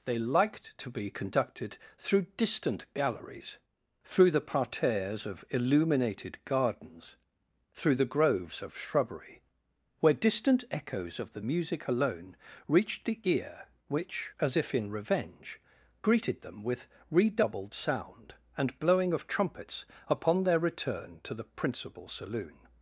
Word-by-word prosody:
They 120 -2 -1
liked 205 - +1
to - - -7
be - - -6
conducted - - -2 0.2
through 195 -2 +3
distant 225 +1 0
galleries, - - -4 0.5
through 185 -1 +7
the 150 -2 +3
parterres 100 -1 -1
of 95 -5 -9
illuminated 130 -4 +2
gardens, 120 -10 -2 0.6
through 145 -4 +3
the 130 -1 +2
groves 130 - +2
of - - -11
shrubbery, - - -2 0.6
where 160 +7 +5
distant 250 +4 +4
echoes 90 - -5
of - - -7
the 105 - -9
music 160 - -2
alone 120 -9 -1 0.3
reached 180 +7 +3
the 225 -1 -2
ear, 290 - -1 0.2
which, 160 +6 -3
as 145 -5 +1
if 160 - +1
in 105 -4 0
revenge, 105 0 -4 0.4
greeted 225 +1 +2
them 105 - -13
with 125 +2 -3 0.2
redoubled 190 - +2
sound - - -5 0.2
and 130 -3 -1
blowing 180 +1 +4
of 160 - -2
trumpets 195 -5 -3 0.2
upon 170 +3 +3
their 175 -3 +4
return 170 0 -3
to - - -5
the - - -9
principal - - -5
saloon. - - -8
150 Hz, 130 wpm, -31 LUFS, 120-185 Hz, 0.6 s, through